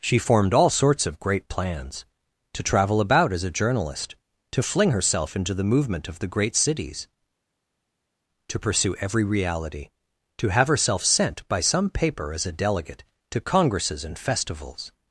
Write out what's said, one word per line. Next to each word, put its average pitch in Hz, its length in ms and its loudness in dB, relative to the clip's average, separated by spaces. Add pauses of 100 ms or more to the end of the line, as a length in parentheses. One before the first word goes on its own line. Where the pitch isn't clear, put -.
She - 160 2
formed 104 360 4
all 156 180 6
sorts 143 340 2
of 80 140 -6
great 98 280 -2
plans: 80 580 -6 (480)
to - 100 -8
travel 104 380 2
about 131 300 4
as 87 120 -2
a 92 80 -4
journalist, 104 640 -2 (340)
to - 140 0
fling 196 280 2
herself 95 460 0
into 95 180 -2
the 95 120 -2
movement 110 420 0
of 82 120 -12
the 95 80 -4
great 104 280 -2
cities, 131 540 -4 (1400)
to - 100 -4
pursue 95 360 0
every 104 280 0
reality, 85 680 -2 (480)
to 107 120 -2
have 123 180 4
herself 120 340 0
sent - 460 0
by 92 140 0
some 190 280 0
paper 82 440 -2
as 80 120 -4
a 87 60 -6
delegate 87 520 -2 (260)
to 117 100 -2
congresses 104 640 0
and 76 140 -10
festivals. - 760 -6 (180)